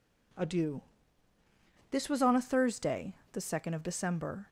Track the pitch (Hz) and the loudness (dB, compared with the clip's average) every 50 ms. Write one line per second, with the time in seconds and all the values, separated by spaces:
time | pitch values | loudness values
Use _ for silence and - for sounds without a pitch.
0 | _ _ _ _ _ _ _ 180 180 165 180 175 160 151 143 - - _ _ _ | _ _ _ _ _ _ _ -6 -4 0 0 0 0 0 -2 -8 -12 _ _ _
1 | _ _ _ _ _ _ _ _ _ _ _ _ _ _ _ _ _ _ - 269 | _ _ _ _ _ _ _ _ _ _ _ _ _ _ _ _ _ _ -2 -2
2 | 269 - 285 247 262 254 247 254 254 - 269 262 254 247 208 - - 151 131 95 | 0 0 2 4 6 6 6 4 2 2 2 4 4 2 0 -2 -2 -2 -2 -2
3 | 85 190 - - - _ - - - - - 156 - 175 165 156 160 180 - - | -4 -10 -12 -14 -20 _ -10 -8 -6 -4 -4 -4 -4 -4 -6 -4 -4 -6 -6 -2
4 | - 180 175 165 151 151 - 196 202 _ | -2 -2 -2 -2 -4 -6 -8 -10 -12 _